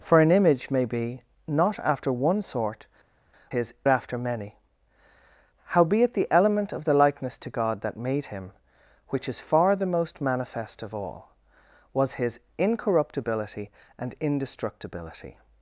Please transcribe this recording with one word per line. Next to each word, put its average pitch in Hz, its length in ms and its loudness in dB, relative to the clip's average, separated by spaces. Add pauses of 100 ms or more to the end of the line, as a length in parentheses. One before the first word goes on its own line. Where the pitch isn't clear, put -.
For - 180 6
an 160 120 6
image 175 400 4
may 131 140 2
be, 120 360 -6 (260)
not 175 320 0
after 139 320 -2
one 147 300 0
sort, 110 460 -6 (600)
his 120 260 -2 (120)
after 127 320 2
many; 120 380 -6 (1080)
howbeit 208 460 4
the - 180 -2
element 208 420 2
of 156 100 -8
the 151 100 0
likeness 143 460 2
to - 100 -8
God 113 320 -2
that - 160 -6
made 131 300 -4
him, 95 240 -10 (580)
which - 200 -4
is 127 120 -6
far 180 360 4
the 190 100 -2
most 170 360 -2
manifest 123 600 -4
of 107 120 -10
all, - 380 -8 (600)
was 135 220 0
his 120 260 -2 (160)
incorruptibility 139 1120 0 (280)
and 123 220 -6
indestructibility. 104 1160 -6 (260)